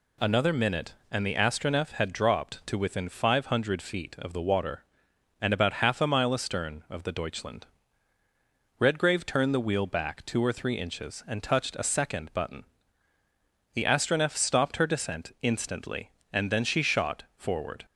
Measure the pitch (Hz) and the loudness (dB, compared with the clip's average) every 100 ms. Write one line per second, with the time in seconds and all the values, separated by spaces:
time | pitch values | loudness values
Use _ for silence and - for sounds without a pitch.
0 | _ _ 110 113 160 147 110 85 - - | _ _ 2 4 4 2 2 0 -6 -16
1 | _ 104 98 90 107 - 147 143 151 - | _ -2 0 4 2 2 0 0 -2 -2
2 | 101 92 110 92 71 - - 104 98 101 | -2 4 4 4 -2 -12 -6 -2 -2 -2
3 | 90 - 117 131 - 120 107 92 - 95 | -6 0 2 2 2 -2 0 -4 -4 -8
4 | 80 - 90 87 87 95 82 71 _ _ | -8 -10 -6 -4 2 2 0 -8 _ _
5 | _ _ _ _ 113 98 101 - 117 127 | _ _ _ _ 0 4 4 4 2 2
6 | 151 135 123 127 - 95 80 76 - 90 | 2 2 2 0 -2 -4 -4 -8 -12 -8
7 | 90 87 80 - - - - _ _ _ | -6 -4 -6 -6 -12 -14 -18 _ _ _
8 | _ _ _ _ _ _ _ _ 123 156 | _ _ _ _ _ _ _ _ 2 4
9 | 175 180 - 139 135 135 110 101 95 85 | 2 2 0 0 2 2 2 0 0 -2
10 | 76 - - 120 120 120 127 123 90 - | -4 -8 -4 0 0 0 -4 -4 -6 -8
11 | 76 - - 107 - 131 - - - - | -10 -12 -8 -8 0 0 0 -4 -2 0
12 | 139 90 78 - - 67 - _ _ _ | -2 -4 -4 -4 -4 -8 -18 _ _ _
13 | _ _ _ _ _ _ _ - - 135 | _ _ _ _ _ _ _ -2 2 2
14 | - 160 156 - - 151 151 - 160 156 | 2 2 2 0 2 2 2 0 0 0
15 | - 82 - _ 120 113 - 87 - - | -4 -8 -10 _ -2 -2 -4 -8 -6 -8
16 | - _ _ 104 101 107 117 160 147 - | -10 _ _ -2 0 0 0 0 2 0
17 | 78 - - _ - 85 69 - - | 0 -4 -12 _ -4 -4 -4 -12 -14